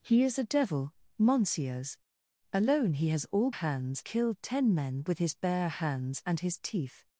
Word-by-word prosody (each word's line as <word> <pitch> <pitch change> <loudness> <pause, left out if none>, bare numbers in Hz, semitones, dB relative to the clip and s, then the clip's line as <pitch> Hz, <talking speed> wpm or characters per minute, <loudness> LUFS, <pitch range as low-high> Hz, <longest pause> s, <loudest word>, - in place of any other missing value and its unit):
He 235 +1 +5
is 265 0 +1
a - - +2
devil, 170 - 0 0.2
monsieurs; 165 - +2 0.5
alone 220 - +3
he 160 +3 +1
has 155 -2 0
all 220 +7 +1
hands 135 - -3
killed 230 -3 -1
ten 250 -6 +2
men 135 -3 -2
with 175 -2 -1
his 170 -3 0
bare 180 -1 0
hands 135 -4 -3
and 175 -2 -1
his 180 -1 -2
teeth." 155 - -5
175 Hz, 165 wpm, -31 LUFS, 145-230 Hz, 0.5 s, He